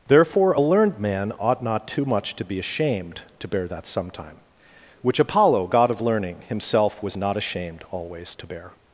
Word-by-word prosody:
Therefore 165 +6 +6
a 140 - +3
learned 190 +7 +4
man 100 +1 -3
ought 125 0 0
not 110 -2 -3
too 145 - -3
much 105 -6 -2
to - - -6
be 95 -2 -6
ashamed 95 - -3 0.2
to - - -10
bear 95 -3 -3
that 85 -2 -11
sometime, 90 -1 -7 0.6
which 125 +2 0
Apollo, 150 - +4
god 120 +5 +4
of 115 -1 -4
learning, 110 -7 -2
himself 105 -2 0
was 100 -1 -5
not 100 +1 -2
ashamed 85 -5 -6
always 85 -1 -10
to - - -15
bear. - - -14
105 Hz, 180 wpm, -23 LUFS, 95-130 Hz, 0.6 s, Therefore